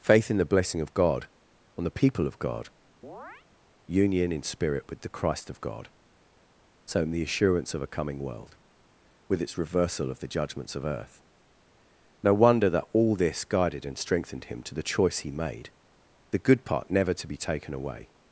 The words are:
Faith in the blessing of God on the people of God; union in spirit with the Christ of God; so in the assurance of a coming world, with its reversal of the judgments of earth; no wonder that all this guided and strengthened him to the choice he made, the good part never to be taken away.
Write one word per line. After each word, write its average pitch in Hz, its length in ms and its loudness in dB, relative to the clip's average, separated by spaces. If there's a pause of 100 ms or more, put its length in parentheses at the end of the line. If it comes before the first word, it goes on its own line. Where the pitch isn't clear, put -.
Faith 110 300 6
in 107 60 2
the 90 80 4
blessing 92 360 2
of 76 140 -8
God 80 320 2 (500)
on 85 80 -4
the 85 60 -2
people 131 360 0
of 67 120 -8
God; 58 320 -6 (1160)
union 92 440 2
in 76 120 -4
spirit 71 440 -4
with - 140 -12
the - 80 -12
Christ - 400 -4
of - 120 -14
God; 55 280 -10 (960)
so - 160 -2
in 80 80 0
the 82 140 -2
assurance 87 500 2
of 76 80 -6
a 67 60 -6
coming 73 320 -6
world, 60 380 -10 (680)
with 90 140 0
its - 160 -4
reversal 85 540 0
of 64 80 -12
the 69 80 -10
judgments 71 480 -6
of 67 100 -6
earth; 65 380 -8 (1000)
no 101 140 4
wonder 113 340 6
that 80 240 0
all 110 220 4
this 87 300 0
guided 85 380 0
and 69 140 -8
strengthened 82 480 -2
him - 160 -10
to - 140 -14
the 78 80 -6
choice - 360 2
he 73 120 -8
made, 69 400 -8 (580)
the - 80 -2
good 127 280 4
part - 260 -2
never 90 240 2
to - 120 -10
be 76 80 -8
taken 76 380 -6
away. 65 380 -8 (200)